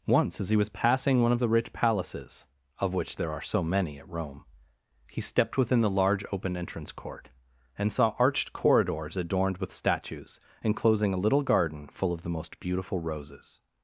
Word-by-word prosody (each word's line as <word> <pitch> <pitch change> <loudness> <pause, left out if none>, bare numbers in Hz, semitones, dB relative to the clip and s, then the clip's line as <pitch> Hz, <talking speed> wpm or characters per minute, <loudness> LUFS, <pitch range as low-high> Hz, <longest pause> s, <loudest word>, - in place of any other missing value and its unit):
Once, - - +3
as 100 - -1
he 110 - +3
was 105 0 +2
passing 130 +3 +3
one 120 0 +4
of 120 0 +1
the 120 - +2
rich 115 +1 +1
palaces, 110 -6 -2 0.3
of 95 -1 -1
which 95 - -2
there - - -2
are - - -6
so - - +1
many 85 -4 -1
at - - -18
Rome, 75 -4 -8 0.7
he - - -4
stepped 115 +4 0
within 125 -2 +3
the 105 - +3
large 95 +1 +2
open 95 -2 -3
entrance 90 -1 -6
court, - - -12 0.5
and 105 +1 +2
saw 110 +1 +5
arched 130 +3 +2
corridors 80 +3 +2
adorned 95 +1 0
with 95 - -5
statues, - - -3 0.2
enclosing 110 -2 +2
a 95 - -2
little 125 +9 +3
garden 75 - 0
full 95 +3 -2
of 85 -1 -5
the 85 - -6
most 80 -1 -6
beautiful 90 0 -3
roses. 75 -3 -8
95 Hz, 185 wpm, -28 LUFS, 85-110 Hz, 0.7 s, saw